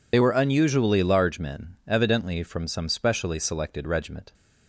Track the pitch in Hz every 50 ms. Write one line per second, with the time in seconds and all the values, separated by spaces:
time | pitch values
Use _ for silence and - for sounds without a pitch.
0 | _ _ - 120 123 123 107 127 139 139 135 143 160 151 135 139 117 104 104 98
1 | 90 90 95 95 92 87 - - 82 71 69 71 73 80 87 _ _ - 107 113
2 | 117 107 113 117 90 92 87 85 85 - - 87 82 82 - - 82 80 - -
3 | - 117 110 - - 87 80 78 - - 85 78 78 - - - 73 80 85 80
4 | 78 - 76 76 - - _ _ _ _ _ _ _